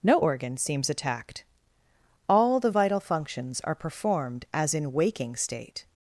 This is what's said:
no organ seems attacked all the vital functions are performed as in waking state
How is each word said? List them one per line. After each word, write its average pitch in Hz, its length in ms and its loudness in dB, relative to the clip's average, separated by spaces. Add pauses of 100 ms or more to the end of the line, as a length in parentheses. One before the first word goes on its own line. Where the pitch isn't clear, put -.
no 277 160 6
organ 135 400 0
seems 143 320 -2
attacked 131 560 -4 (840)
all 240 320 6
the 240 100 2
vital 202 320 4
functions 131 640 -4
are 160 100 -2
performed 151 800 -4
as 151 200 0
in 151 180 -2
waking 135 440 0
state - 500 -8 (200)